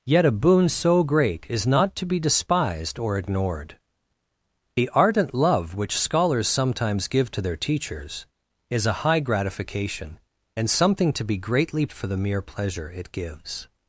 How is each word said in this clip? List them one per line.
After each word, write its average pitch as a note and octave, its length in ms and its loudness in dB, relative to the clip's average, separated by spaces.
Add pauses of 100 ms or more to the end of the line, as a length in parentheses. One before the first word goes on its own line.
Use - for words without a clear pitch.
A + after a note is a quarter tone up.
Yet E3 200 4
a D3 60 6
boon F3 360 4
so F3 360 4
great C3+ 440 0
is A2+ 200 -2
not C#3 300 4
to F#3 100 -6
be F3+ 120 0
despised C#3 800 0
or G#2 220 -2
ignored. F#2 580 -4 (960)
The B2 200 0
ardent G3 400 2
love B2 400 0
which G2+ 240 -2
scholars D#3 480 2
sometimes A2+ 600 0
give C3 240 0
to - 100 -4
their F2+ 160 -4
teachers E2+ 680 -6 (460)
is A2 160 0
a G#2+ 160 -2
high D#3+ 160 2
gratification, G2+ 1000 -4 (380)
and A2+ 160 -2
something F3+ 420 2
to - 100 -4
be G#2+ 140 0
greatly C#3+ 520 0
for - 180 -8
the F#2+ 100 -2
mere G2+ 240 -2
pleasure F2 480 -6
it F2+ 240 -10
gives. - 560 -10 (180)